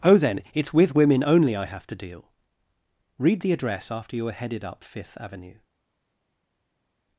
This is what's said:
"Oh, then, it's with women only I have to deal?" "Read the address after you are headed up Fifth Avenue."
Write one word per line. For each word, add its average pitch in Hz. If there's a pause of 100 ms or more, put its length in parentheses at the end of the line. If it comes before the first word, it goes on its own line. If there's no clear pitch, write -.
"Oh, 190
then, 131 (120)
it's 151
with 156
women 143
only 147
I 98
have 92
to -
deal?" 90 (880)
"Read 175
the 190
address 120
after 113
you 113
are 110
headed 113
up -
Fifth -
Avenue." 95 (1600)